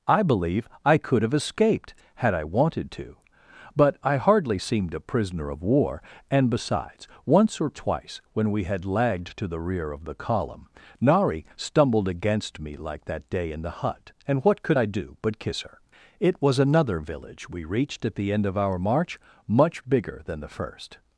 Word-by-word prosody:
I 215 - +6
believe 110 - +1 0.2
I 155 - +7
could 130 -5 +1
have 115 0 0
escaped, 210 +7 +1 0.2
had - - +2
I - - -2
wanted 125 - 0
to; - - -13 0.6
but 145 -1 +5
I 140 +1 +3
hardly 200 - +4
seemed 95 -3 -2
a - - -5
prisoner 90 - -3
of 70 - -9
war, - - +2 0.3
and 135 -2 +5
besides, 120 -1 -3 0.2
once 185 - +5
or 155 - +1
twice - - -5
when 110 -1 +1
we 105 0 -1
had 95 0 -4
lagged 95 -3 -1
to 105 - -4
the 85 -2 -6
rear 85 -2 -4
of 75 +3 -12
the - - -9
column, - - -4 0.3
Nari 80 -1 +4
stumbled 120 -10 +3
against 105 +3 -2
me 75 -1 -10
like 75 0 -10
that - - -8
day 85 -4 -3
in 75 +1 -9
the 85 0 -8
hut, - - -5 0.2
and 140 -1 0
what 205 0 +4
could 160 -5 +3
I 120 -4 +4
do 100 -1 -6
but 110 -1 -3
kiss - - -4
her? - - -21 0.4
It 185 +1 +2
was 140 -1 +4
another 140 - +4
village 75 - -12
we 85 -2 -9
reached 120 - -3
at 115 - -2
the 100 -1 -2
end 105 -1 +1
of 95 - -3
our 100 -2 0
march, 135 - 0 0.3
much 145 +5 +3
bigger 135 -4 0
than - - -7
the 75 - -11
first. - - -10
105 Hz, 195 wpm, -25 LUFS, 90-140 Hz, 0.6 s, I